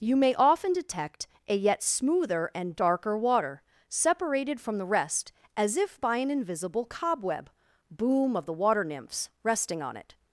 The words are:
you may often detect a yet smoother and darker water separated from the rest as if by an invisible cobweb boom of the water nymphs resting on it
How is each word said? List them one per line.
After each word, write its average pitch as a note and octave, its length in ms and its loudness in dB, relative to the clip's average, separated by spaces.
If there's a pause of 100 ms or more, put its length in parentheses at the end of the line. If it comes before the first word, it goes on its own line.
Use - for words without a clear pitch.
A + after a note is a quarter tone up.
you A#3+ 120 2
may C4 180 4
often E4 400 4
detect F3+ 560 -4 (220)
a G3+ 80 2
yet G3+ 260 2
smoother B3+ 720 0
and F3+ 180 -6
darker F#3 440 0
water G#3+ 460 0 (260)
separated D4 720 0
from A3 160 -4
the F#3+ 80 -4
rest F3+ 480 -2 (240)
as G#3+ 180 2
if G4 240 -2
by A#3+ 200 0
an C4+ 120 -2
invisible F#3 540 -2
cobweb G3+ 640 -4 (420)
boom B3+ 460 2
of E3 80 -2
the E3 80 -6
water G3+ 320 2
nymphs C#3+ 440 -8 (140)
resting G3 400 -2
on A#2+ 140 -6
it - 180 -18 (180)